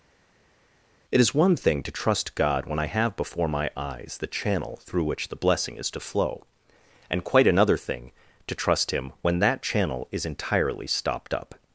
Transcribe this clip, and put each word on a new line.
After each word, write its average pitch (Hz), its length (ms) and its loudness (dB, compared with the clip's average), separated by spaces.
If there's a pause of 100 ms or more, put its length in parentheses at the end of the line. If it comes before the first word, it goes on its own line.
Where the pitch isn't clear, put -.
(1080)
It 123 100 4
is 120 140 4
one 170 220 4
thing 73 280 0
to - 80 -8
trust - 440 -2
God 71 320 0
when 76 120 -2
I 76 80 0
have 110 280 -2
before 85 340 -2
my 76 280 -2
eyes 67 420 -8
the - 80 -4
channel 71 560 -2
through 87 200 0
which 76 240 -2
the - 80 -8
blessing 85 420 0
is 64 140 -6
to 73 80 -8
flow; - 460 -2 (640)
and 90 140 0
quite 131 240 4
another 95 300 6
thing 62 340 -8 (360)
to - 80 -4
trust - 360 0
him 67 300 -4
when 87 180 2
that 110 220 2
channel 71 500 -2
is 85 140 -4
entirely 73 600 0
stopped - 460 -4
up. - 220 -6 (180)